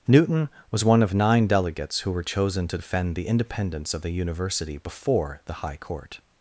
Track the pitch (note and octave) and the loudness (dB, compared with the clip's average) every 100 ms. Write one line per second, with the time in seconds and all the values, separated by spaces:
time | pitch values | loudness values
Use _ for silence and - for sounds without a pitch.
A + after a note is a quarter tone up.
0 | - C3+ E3+ D#3+ D3+ - _ A2 G#2+ A2+ | 8 6 6 0 -2 -8 _ 0 4 6
1 | G#2 G2 G#2 A#2 G#2 G2 F2+ D#2 D2+ - | 4 2 4 4 4 2 0 -6 -6 -4
2 | G2 F2+ E2+ G2+ G2 F#2 F2 F2 - F#2 | -4 -4 -4 -2 -2 -2 -4 -6 -4 -4
3 | F2+ E2+ F2 A#2 A2+ - G2 D#2 D2+ D#2+ | -2 -4 0 0 0 -4 -4 -4 -6 -6
4 | E2+ F2 F2 E2 F#2 - D#2 D2 - - | -4 -2 -4 -4 -4 -4 -8 -10 -12 -6
5 | - A#2 D2 C#2 - E2+ D2+ C#2+ - D#2+ | 0 0 -2 -10 -12 -8 -8 -10 -10 -10
6 | - - _ _ | -10 -20 _ _